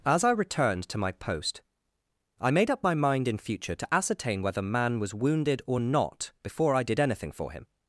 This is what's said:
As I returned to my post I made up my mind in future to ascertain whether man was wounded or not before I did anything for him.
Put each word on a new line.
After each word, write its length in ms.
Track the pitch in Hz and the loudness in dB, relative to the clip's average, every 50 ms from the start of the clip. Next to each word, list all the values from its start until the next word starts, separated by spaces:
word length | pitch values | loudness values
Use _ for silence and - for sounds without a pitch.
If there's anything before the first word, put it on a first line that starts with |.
| - | 2
As 180 | - 147 175 214 | 2 2 4 4
I 80 | 240 | 2
returned 580 | 247 214 190 - - - 139 113 95 90 90 - | 2 2 0 -2 0 2 2 2 2 0 -4 -6
to 80 | - | -4
my 140 | 110 101 92 | -2 -2 -2
post 500 | 92 _ - - 90 76 - - - - _ _ _ _ _ _ _ _ _ _ _ _ _ _ _ _ | -4 _ -4 -4 -4 -2 -4 -6 -8 -8 _ _ _ _ _ _ _ _ _ _ _ _ _ _ _ _
I 100 | - 127 | 0 2
made 220 | 143 175 214 220 | 4 4 4 2
up 100 | 277 - | 0 0
my 140 | - 185 165 | 0 0 2
mind 320 | 151 143 139 135 131 127 | 2 2 2 2 2 0
in 100 | 123 110 | 0 -2
future 380 | 104 - - 110 90 - - 85 | -2 -2 -4 -6 -4 -4 -6 -6
to 180 | - - - 160 | -6 -2 -2 -2
ascertain 480 | 180 190 - 220 - - 123 101 95 | -2 0 -2 -4 -4 -2 -2 -2 0
whether 220 | 95 98 95 107 98 | -2 -2 -2 -2 -2
man 360 | 98 110 123 120 120 120 113 | 0 0 0 0 0 0 -2
was 140 | 104 92 104 | -2 -4 -4
wounded 480 | 104 123 143 156 156 147 147 139 127 - | 0 2 2 2 2 2 0 0 -2 -2
or 120 | - 127 | -2 -2
not 540 | 123 120 120 143 147 113 73 - _ - - _ _ | 0 0 2 2 2 2 0 -4 _ -14 -14 _ _
before 320 | - - - - 160 151 135 | -12 -10 -2 0 2 2 2
I 100 | 131 120 | 2 2
did 140 | 117 110 | 0 2
anything 340 | 135 147 135 104 - - 76 | 2 2 2 0 -4 -6 -10
for 200 | - - 78 71 | -8 -8 -8 -8
him. 140 | 80 69 - _ _ _ _ | -8 -14 -16 _ _ _ _